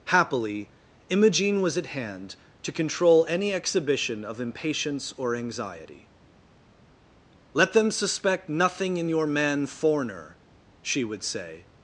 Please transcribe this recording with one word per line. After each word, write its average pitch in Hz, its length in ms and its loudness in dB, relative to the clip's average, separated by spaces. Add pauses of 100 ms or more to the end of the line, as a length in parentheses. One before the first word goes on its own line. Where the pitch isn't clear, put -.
Happily, 113 640 0 (380)
Imogene 196 520 4
was 170 160 0
at 110 100 -4
hand 101 480 -10 (280)
to 151 80 -6
control 165 560 6
any 190 260 -2
exhibition 139 720 -2
of 110 140 -10
impatience 143 760 -4
or 120 220 -2
anxiety." 98 760 -10 (1400)
Let 185 200 4
them 220 160 6
suspect 190 600 -2
nothing 180 480 0
in 170 120 -2
your 160 160 2
man 147 400 0
foreigner," 117 720 -2 (440)
she - 220 -2
would 107 200 -6
say. 87 440 -8 (160)